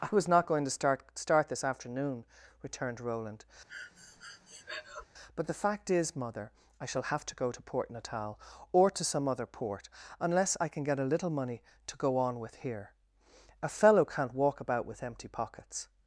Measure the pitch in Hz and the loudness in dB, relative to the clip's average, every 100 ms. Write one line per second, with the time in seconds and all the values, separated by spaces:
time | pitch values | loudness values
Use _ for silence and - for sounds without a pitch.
0 | 143 208 170 175 170 151 139 - 143 135 | 2 0 6 4 4 0 0 0 0 0
1 | - - - 156 147 127 135 127 123 123 | -4 -12 2 2 4 -2 -4 -4 -6 -4
2 | 143 123 113 - - _ 131 - 127 117 | -4 -4 -10 -20 -20 _ -14 -6 -6 -4
3 | 120 113 110 107 - - - - - - | -4 -4 -6 -12 -18 -20 -18 -16 -16 -18
4 | - - 1077 - - - - - - - | -20 -20 -20 -20 -20 -20 -12 -14 -12 -16
5 | - - - - 160 156 208 208 - 175 | -16 -20 -12 -6 -6 0 0 -2 2 2
6 | 160 143 120 110 104 _ _ _ 131 131 | 2 -4 -6 -8 -12 _ _ _ -6 -4
7 | - 147 - - 123 - - 131 - 117 | -2 -4 -4 -4 -4 -4 -6 -4 -4 -8
8 | - 113 107 104 - - - 180 190 - | -8 -6 -6 -10 -18 -20 2 6 6 4
9 | 165 151 139 127 117 - 113 98 - - | -2 0 0 -2 -6 -6 -6 -6 -12 -20
10 | - - 170 175 190 - 160 - 143 139 | -20 -6 0 2 2 0 -4 -2 -2 0
11 | 135 165 180 147 127 117 _ _ - - | 2 0 0 -2 -4 -8 _ _ -16 0
12 | 139 127 127 120 110 - 135 107 104 _ | 2 2 0 -2 -10 -8 -8 -8 -12 _
13 | _ _ _ - - _ 151 - 214 208 | _ _ _ -20 -20 _ -8 6 8 8
14 | 151 - 127 127 139 - 131 120 104 110 | 6 0 -2 2 2 2 -2 -2 -2 -8
15 | 123 113 107 - 113 - - - - _ | -10 -10 -10 -6 -6 -6 -12 -12 -12 _